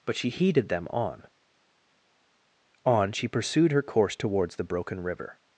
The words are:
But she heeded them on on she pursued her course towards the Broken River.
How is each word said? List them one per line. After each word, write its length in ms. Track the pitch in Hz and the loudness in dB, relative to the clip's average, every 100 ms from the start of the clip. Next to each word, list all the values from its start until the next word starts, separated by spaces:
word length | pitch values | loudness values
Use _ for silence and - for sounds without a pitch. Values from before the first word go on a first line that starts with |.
But 100 | - | -6
she 140 | - 123 | -4 -4
heeded 420 | - 190 147 107 | 2 4 4 2
them 180 | 87 87 | -4 -2
on 340 | 120 104 58 - _ _ _ _ _ _ _ _ _ _ _ _ _ _ _ | -2 -4 -6 -18 _ _ _ _ _ _ _ _ _ _ _ _ _ _ _
on 260 | 131 113 98 | 2 2 2
she 140 | 107 117 | -2 -4
pursued 440 | 123 - 156 165 | -4 0 2 4
her 120 | 143 | 2
course 320 | 139 113 98 | 2 2 2
towards 400 | - 110 98 87 | 0 -2 0 -2
the 80 | - | -4
Broken 380 | 87 87 87 95 | -4 -4 -4 -6
River. 380 | 90 82 - - _ | -6 -6 -10 -14 _